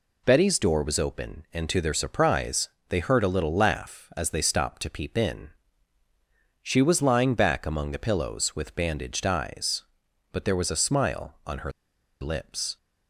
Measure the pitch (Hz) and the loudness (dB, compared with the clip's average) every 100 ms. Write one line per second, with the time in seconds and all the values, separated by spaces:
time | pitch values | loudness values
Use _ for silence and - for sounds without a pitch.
0 | _ _ - 135 196 170 85 78 73 76 | _ _ 4 6 6 2 2 2 0 -2
1 | 71 - 58 50 - 82 82 92 80 73 | -2 -4 -10 -12 -10 -6 -2 0 0 -2
2 | 76 - 160 82 60 - - _ _ - | -4 2 2 2 -2 -4 -6 _ _ -4
3 | - 131 98 92 78 85 107 71 - - | 2 2 2 0 0 4 2 2 -8 -20
4 | - - 82 80 - 87 64 - - - | -12 -6 -4 0 0 0 -2 -6 -10 -8
5 | 71 113 101 55 - _ _ _ _ _ | -6 -2 -2 -4 -14 _ _ _ _ _
6 | _ _ _ _ _ _ - 131 139 170 | _ _ _ _ _ _ 0 4 4 4
7 | 139 120 131 113 95 65 - 76 73 95 | 4 4 4 4 2 2 -2 -4 -4 -4
8 | 120 95 62 55 - - 73 - 85 76 | -2 -2 -2 -4 -4 -4 -6 -4 -2 -2
9 | 62 - 98 87 57 - - - _ _ | -6 -4 -2 -2 -4 -6 -6 -6 _ _
10 | _ _ _ 92 104 92 90 80 - 143 | _ _ _ -4 0 0 0 -2 0 2
11 | 107 - - - - 71 71 - _ _ | 0 -2 -10 -14 -10 -8 -8 -12 _ _
12 | _ _ 69 78 - - - - _ _ | _ _ -6 -6 -6 -8 -8 -10 _ _